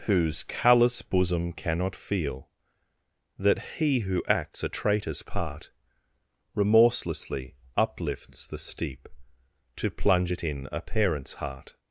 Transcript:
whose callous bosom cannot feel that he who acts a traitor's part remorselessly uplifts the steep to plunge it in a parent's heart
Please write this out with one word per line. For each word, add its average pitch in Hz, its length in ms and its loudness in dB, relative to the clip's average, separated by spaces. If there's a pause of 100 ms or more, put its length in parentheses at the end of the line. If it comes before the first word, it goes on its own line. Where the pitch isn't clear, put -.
whose 85 380 2
callous 120 580 2
bosom 87 520 0
cannot 87 420 -2
feel 71 540 -4 (880)
that 98 220 2 (180)
he 143 220 0
who 95 280 0
acts - 360 -2
a 82 60 -2
traitor's 104 520 -2
part 76 480 -2 (840)
remorselessly 101 1000 2 (220)
uplifts - 720 -4
the - 100 -8
steep - 500 -6 (680)
to 104 160 -2
plunge 90 420 4
it 85 140 -4
in 71 280 -4
a 80 100 -4
parent's 85 540 0
heart 67 420 -10 (140)